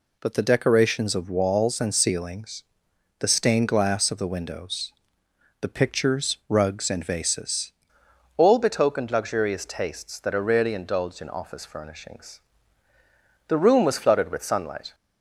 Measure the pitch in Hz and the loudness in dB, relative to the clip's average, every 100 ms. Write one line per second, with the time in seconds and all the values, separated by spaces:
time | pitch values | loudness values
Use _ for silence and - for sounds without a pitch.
0 | _ _ 117 - 107 123 131 113 113 - | _ _ -4 0 2 4 6 4 4 2
1 | 107 92 87 90 92 101 113 - 113 - | -2 -4 -4 -2 0 2 0 -2 -2 0
2 | 110 90 87 95 110 - _ _ _ _ | 0 0 -6 -12 -12 -16 _ _ _ _
3 | _ _ 104 - 123 113 117 110 98 98 | _ _ -2 2 2 2 2 2 2 0
4 | - 95 92 90 82 80 90 - - _ | -2 -2 -4 -4 -6 -10 -10 -10 -10 _
5 | _ _ _ _ _ _ 139 - 131 - | _ _ _ _ _ _ -10 0 0 2
6 | 135 135 - - _ 104 98 101 - 92 | 0 0 -4 -8 _ 2 2 0 -4 -4
7 | 80 85 82 - - - - _ _ _ | -4 -4 -4 -4 -6 -8 -8 _ _ _
8 | _ _ _ - 175 233 226 - 147 143 | _ _ _ 4 6 6 2 2 0 0
9 | 117 117 104 113 107 95 - - 92 78 | -2 -2 0 0 0 -2 -8 -6 -6 -6
10 | - - 101 98 104 117 113 101 87 98 | -16 -8 -4 -2 2 2 2 -4 -4 -4
11 | 90 - 78 90 90 - - - 78 76 | -4 -8 -10 -10 -12 -14 -14 -14 -14 -16
12 | - - - - _ _ _ _ _ _ | -18 -18 -20 -20 _ _ _ _ _ _
13 | _ _ _ _ _ 156 196 262 165 - | _ _ _ _ _ 4 6 6 4 2
14 | - 104 85 78 - 104 80 71 - _ | 4 4 2 -4 -2 -2 -2 -12 -14 _
15 | _ _ | _ _